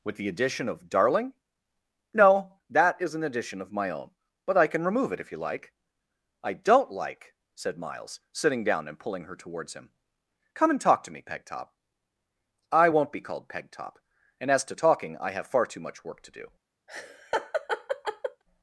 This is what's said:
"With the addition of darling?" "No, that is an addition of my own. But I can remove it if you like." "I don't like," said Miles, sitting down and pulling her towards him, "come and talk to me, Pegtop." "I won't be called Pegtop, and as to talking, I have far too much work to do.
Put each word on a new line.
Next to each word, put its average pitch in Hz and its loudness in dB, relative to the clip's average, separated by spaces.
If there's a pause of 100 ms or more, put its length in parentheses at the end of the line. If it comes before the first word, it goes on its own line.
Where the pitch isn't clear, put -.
"With 104 -6
the 101 -4
addition 127 -2
of 85 -8
darling?" 151 2 (760)
"No, 196 6 (120)
that 165 4
is 165 -4
an 160 -4
addition 117 -6
of 95 -12
my 101 -2
own. 69 -8 (380)
But 190 2
I 165 8
can 160 -2
remove 196 0
it 85 -6
if 80 -14
you 82 -12
like." 78 -8 (680)
"I 101 -6
don't 233 4
like," 80 -10 (180)
said 90 -6
Miles, 67 -12 (120)
sitting 131 0
down 87 0
and 78 -16
pulling 92 -8
her 90 -14
towards 82 -12
him, 65 -18 (640)
"come 320 2
and 285 -2
talk 151 4
to - -16
me, 73 -14
Pegtop." - -12 (1040)
"I 165 6
won't 151 2
be 92 -10
called 76 -10
Pegtop, - -14 (420)
and 127 -4
as 135 4
to - -10
talking, 117 0
I 95 -6
have 95 -8
far 120 2
too - -14
much 76 -12
work - -14
to - -20
do. - -18 (2250)